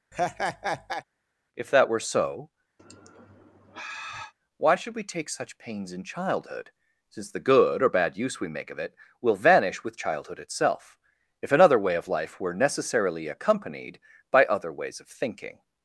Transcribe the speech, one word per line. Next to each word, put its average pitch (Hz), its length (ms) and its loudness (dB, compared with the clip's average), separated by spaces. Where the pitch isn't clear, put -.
If - 160 -8
that 135 180 6
were 113 100 -2
so, 95 500 -2
why 156 180 4
should 226 200 -6
we 226 80 -8
take 170 260 -8
such - 300 -12
pains 101 340 -10
in 90 120 -10
childhood, 95 680 -6
since 104 220 -14
the 92 100 -8
good 110 420 4
or 123 60 4
bad 85 300 2
use 127 240 -6
we 92 80 -4
make 71 220 -12
of 69 80 -12
it 82 160 -8
will 113 140 4
vanish 107 480 4
with 113 140 -8
childhood 80 420 -6
itself; - 580 -4
if - 100 -6
another 147 280 8
way 95 160 0
of 85 140 -4
life 80 320 -4
were 87 140 -4
necessarily 98 720 0
accompanied 135 760 -4
by 131 140 6
other 85 280 -2
ways 69 260 -10
of - 80 -20
thinking? - 520 -10